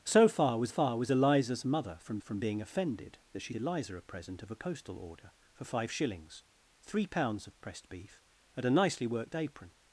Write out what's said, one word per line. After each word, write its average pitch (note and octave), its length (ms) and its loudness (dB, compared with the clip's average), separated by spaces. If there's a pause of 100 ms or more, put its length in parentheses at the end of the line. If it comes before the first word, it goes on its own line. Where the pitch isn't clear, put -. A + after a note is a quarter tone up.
So A3+ 240 8
far C3+ 300 2
was A#2 160 0
far B2+ 300 0
was A#2+ 160 0
Eliza's C3 540 4
mother B2+ 340 -2
from - 200 -8
from G#2 180 -6
being G#2+ 240 -2
offended C#3 580 -6 (120)
that - 100 -10
she - 120 -10
Eliza B2 420 -4
a F2 60 -12
present F2+ 400 -12
of G2+ 80 -16
a A2+ 60 -8
postal C#3 420 -10
order E2+ 340 -16 (220)
for - 100 -14
five A#2 280 -4
shillings, F2+ 520 -6 (380)
three G#3 240 -2
pounds A#2 400 -2
of - 160 -20
pressed - 260 -14
beef, F#2 340 -16 (340)
and B2+ 100 -4
a B2 40 4
nicely D3+ 360 4
worked A2+ 300 -4
apron. C#3+ 380 -8 (180)